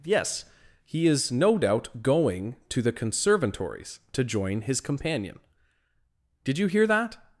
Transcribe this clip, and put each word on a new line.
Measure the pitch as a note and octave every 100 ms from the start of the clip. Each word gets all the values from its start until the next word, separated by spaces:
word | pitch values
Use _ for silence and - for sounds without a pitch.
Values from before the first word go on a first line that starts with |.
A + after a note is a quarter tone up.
"Yes, | D3+ G3+ - - - _ - _
he | _ D#3+
is | E3 C#3+ -
no | B2 F#3+ A3
doubt | G#2 A2+ - A#2+
going | C3 D#3 C#3+ F#2 G2+ B2 _
to | C3
the | A#2
conservatories | A#2 A2+ - G3+ G#3 A#2+ - F2 G1+ - - _
to | -
join | B2 G#2+ F#2+ G#2
his | A2 C3
companion? | - C#3 D#3+ D3 F#2+ - _ _ _ _ _ _ _ _ _ _
Did | - C#3+
you |
hear | G3+ G#3 A3
that?" | G#3+ A#3 - - _